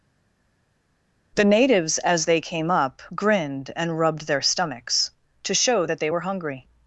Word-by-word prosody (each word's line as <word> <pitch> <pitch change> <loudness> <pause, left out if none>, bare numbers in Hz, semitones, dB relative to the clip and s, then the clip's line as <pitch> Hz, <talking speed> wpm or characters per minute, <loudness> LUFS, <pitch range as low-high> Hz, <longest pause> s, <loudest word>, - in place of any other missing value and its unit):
The 210 - +4
natives, 205 - +4
as 175 -2 +1
they 165 -2 +2
came 165 +1 -5
up, 135 -7 0
grinned 155 -10 -1
and 165 -1 -4
rubbed 155 -1 -1
their 140 -3 -1
stomachs, - - +1 0.3
to 195 - -2
show 195 -3 +3
that 165 0 -4
they 155 - -1
were 170 +2 -2
hungry. 160 -9 -7
165 Hz, 150 wpm, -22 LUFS, 155-190 Hz, 0.3 s, The